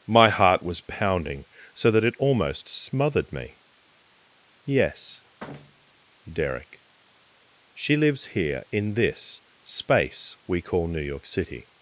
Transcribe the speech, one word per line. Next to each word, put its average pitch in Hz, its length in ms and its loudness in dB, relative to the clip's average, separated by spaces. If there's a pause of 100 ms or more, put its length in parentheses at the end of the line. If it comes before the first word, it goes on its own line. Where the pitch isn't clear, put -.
My 110 220 8
heart 92 340 4
was 87 180 -8
pounding 78 640 -2 (280)
so - 180 2
that 110 140 4
it 120 120 0
almost 120 520 0
smothered 131 640 -2
me. 64 260 -10 (1040)
"Yes, 123 600 -2 (1080)
Derek." 69 520 -6 (880)
"She - 220 0
lives 147 400 0
here, 73 380 -2
in 104 220 -2
this - 460 -2 (240)
Space - 720 -2 (100)
we 90 160 -2
call 85 280 -2
New 78 180 -4
York 69 180 -8
City. - 440 -6 (120)